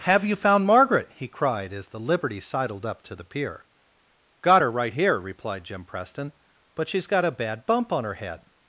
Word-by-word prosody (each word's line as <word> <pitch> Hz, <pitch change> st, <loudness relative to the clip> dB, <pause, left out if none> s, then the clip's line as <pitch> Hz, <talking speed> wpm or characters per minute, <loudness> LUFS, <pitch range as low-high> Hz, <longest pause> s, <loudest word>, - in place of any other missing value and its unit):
"Have 200 Hz, +3 st, +5 dB
you 210 Hz, 0 st, +1 dB
found 200 Hz, 0 st, +4 dB
Margaret?" 240 Hz, +4 st, +6 dB
he 130 Hz, -, -10 dB
cried 115 Hz, -9 st, -3 dB
as 100 Hz, -1 st, -11 dB
the 110 Hz, -, -13 dB
Liberty 145 Hz, -, -2 dB
sidled 105 Hz, -1 st, -4 dB
up -, -, -8 dB
to -, -, -13 dB
the -, -, -16 dB
pier. -, -, -8 dB, 0.7 s
"Got 185 Hz, +2 st, +7 dB
her 120 Hz, -, +2 dB
right 120 Hz, -1 st, -2 dB
here," 180 Hz, -, +2 dB
replied 95 Hz, 0 st, -9 dB
Jim 95 Hz, -1 st, -12 dB
Preston, 95 Hz, -, -9 dB, 0.4 s
"but 160 Hz, -, -4 dB
she's 190 Hz, -3 st, -2 dB
got 180 Hz, -1 st, +2 dB
a 160 Hz, -7 st, -3 dB
bad 110 Hz, 0 st, -6 dB
bump 235 Hz, -2 st, +1 dB
on 145 Hz, -10 st, -1 dB
her 100 Hz, -, -5 dB
head." -, -, -11 dB
130 Hz, 205 wpm, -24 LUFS, -, 0.7 s, Got